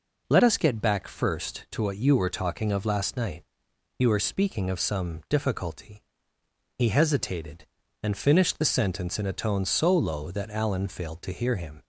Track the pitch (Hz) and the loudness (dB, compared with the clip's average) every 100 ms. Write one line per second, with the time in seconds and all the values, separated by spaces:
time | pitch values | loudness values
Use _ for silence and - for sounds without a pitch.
0 | _ _ _ 147 240 - 151 113 110 101 | _ _ _ 6 6 4 0 2 0 0
1 | - - 110 78 - - - - 104 98 | -4 -2 -2 0 -6 -12 -10 -4 -4 0
2 | 131 131 92 - 90 - 107 101 107 104 | 2 4 2 0 -4 -2 0 0 0 0
3 | 98 - 110 80 _ _ _ _ _ _ | -2 -4 -4 -6 _ _ _ _ _ _
4 | 127 104 - - 196 - 92 95 - 98 | 2 2 0 0 -2 0 -2 -2 -2 -2
5 | 90 82 - 143 139 107 87 - - 104 | -2 -6 -2 0 0 -2 -6 -8 -18 -20
6 | _ _ _ _ _ _ _ - 117 113 | _ _ _ _ _ _ _ -2 2 4
7 | 156 147 - 90 78 78 - _ _ _ | 2 0 -2 -6 -8 -14 -20 _ _ _
8 | 107 101 143 165 180 - - - 101 - | -4 0 4 4 2 0 0 2 0 0
9 | 90 - 98 95 110 101 95 - 165 185 | -4 -2 -4 -2 -2 0 0 0 2 2
10 | 98 76 78 98 101 107 110 95 95 - | 2 -2 -4 -6 -4 -2 0 0 -2 -4
11 | 80 80 - - 123 107 80 76 | -8 -6 -8 -2 -2 -2 -4 -10